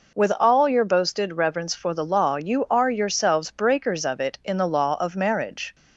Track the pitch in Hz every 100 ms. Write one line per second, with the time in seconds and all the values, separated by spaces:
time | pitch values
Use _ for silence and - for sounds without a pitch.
0 | _ 208 208 - 233 254 294 247 208 180
1 | 180 - 196 165 160 165 170 - 175 165
2 | 156 196 156 143 165 254 - 240 254 220
3 | 208 - 202 160 156 - 220 277 247 170
4 | 147 127 135 - - 190 180 151 143 151
5 | 175 185 196 214 107 - - _ _